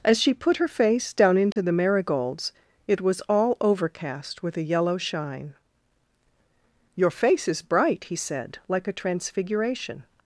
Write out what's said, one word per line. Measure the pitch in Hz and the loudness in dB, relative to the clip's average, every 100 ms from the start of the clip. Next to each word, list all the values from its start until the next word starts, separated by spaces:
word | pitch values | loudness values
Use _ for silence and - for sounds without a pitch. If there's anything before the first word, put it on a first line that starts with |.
As | - 226 | 4 4
she | - | 2
put | 254 339 349 | 2 0 0
her | 330 | -2
face | - 220 240 - | 2 2 2 -2
down | - 196 185 | 4 6 6
into | 202 208 | 2 0
the | 175 | 0
marigolds, | 170 185 202 180 143 123 135 - _ _ _ - | 0 2 0 0 -2 -2 -6 -10 _ _ _ -2
it | 196 | 0
was | 185 180 | 0 -2
all | - 208 233 240 | 0 2 2 2
overcast | 214 196 165 - 147 135 - - | 0 2 -2 -4 -10 -8 -12 -8
with | 175 165 | -6 -4
a | |
yellow | 156 170 175 180 | -2 0 0 -2
shine. | - 165 147 131 147 - _ _ _ _ _ _ _ _ _ _ _ _ _ | -4 -6 -6 -8 -12 -16 _ _ _ _ _ _ _ _ _ _ _ _ _
"Your | - 180 | 0 0
face | - 240 349 - | 2 2 4 0
is | 156 | -4
bright," | - 170 311 202 | 0 2 2 -2
he | - | -6
said, | 170 - 143 117 - - | -8 -4 -6 -6 -14 -4
"like | 185 185 | -4 -4
a | |
transfiguration." | 190 185 180 - - 185 214 226 254 - 139 - _ | -4 -4 -4 -4 -6 -4 -2 -2 -4 -10 -14 -18 _